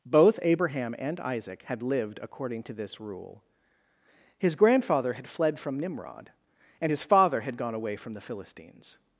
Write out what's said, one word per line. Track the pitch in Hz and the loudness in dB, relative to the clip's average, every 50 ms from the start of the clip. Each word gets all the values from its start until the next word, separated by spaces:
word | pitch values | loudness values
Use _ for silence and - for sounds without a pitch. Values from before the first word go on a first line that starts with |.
| _ | _
Both | 120 131 151 165 208 220 - | 6 8 8 8 8 6 4
Abraham | - 170 170 165 180 156 139 135 123 113 117 | 2 2 2 2 2 -2 -2 -4 -4 -4 -6
and | 110 131 143 170 180 | -6 -6 -6 -6 -6
Isaac | - 127 131 117 104 95 92 - - | -6 -4 -4 -4 -6 -8 -14 -14 -8
had | - 131 110 120 | -8 -8 -6 -2
lived | 127 135 131 110 104 104 - | -2 -2 -2 -2 -4 -8 -12
according | 120 - - - 139 123 120 113 113 | -14 -14 -10 -10 -8 -6 -6 -8 -8
to | - 113 | -10 -10
this | 107 107 98 - - | -10 -10 -10 -10 -12
rule. | 110 107 98 90 90 92 95 107 _ _ _ _ _ _ _ _ _ _ _ _ _ _ _ _ _ _ _ _ | -12 -12 -10 -12 -12 -16 -18 -20 _ _ _ _ _ _ _ _ _ _ _ _ _ _ _ _ _ _ _ _
His | - 180 156 | -2 -2 4
grandfather | - 208 220 254 262 - - 160 139 123 127 117 | 6 6 6 6 4 4 2 0 2 2 -2 -4
had | 117 131 - | -6 -10 -14
fled | - - 165 156 151 143 | -4 0 0 0 0 -2
from | - 147 131 139 | -8 -8 -6 -6
Nimrod, | 156 190 160 110 85 67 - - - - _ _ _ _ _ _ _ _ _ _ | -6 -6 -8 -10 -12 -12 -14 -16 -20 -20 _ _ _ _ _ _ _ _ _ _
and | 165 156 | -2 -2
his | 151 139 - | -2 -2 2
father | - 208 190 190 175 135 113 | 6 6 6 6 6 4 -2
had | 107 131 120 | -2 -4 -6
gone | 120 120 117 113 | -4 -6 -4 -4
away | 113 113 107 104 | -4 -4 -4 -6
from | 101 - 117 107 | -6 -8 -12 -12
the | 101 | -12
Philistines. | - - 120 101 92 - - - 80 - - - - - - _ _ _ _ | -10 -10 -10 -10 -10 -14 -18 -20 -20 -20 -20 -20 -20 -20 -20 _ _ _ _